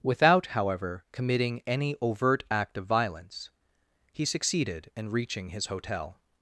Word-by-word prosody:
Without, 160 Hz, +8 st, +7 dB
however, 95 Hz, -4 st, -3 dB
committing 125 Hz, -1 st, 0 dB
any 145 Hz, +4 st, 0 dB
overt 120 Hz, +3 st, +2 dB
act 105 Hz, -1 st, -1 dB
of 95 Hz, -2 st, -8 dB
violence, 100 Hz, -6 st, -1 dB, 0.6 s
he 155 Hz, -, -3 dB
succeeded 145 Hz, -, 0 dB
in 110 Hz, -2 st, -8 dB
reaching 115 Hz, -5 st, -3 dB
his 100 Hz, +3 st, -4 dB
hotel. 95 Hz, -2 st, -7 dB
115 Hz, 130 wpm, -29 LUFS, 95-130 Hz, 0.6 s, Without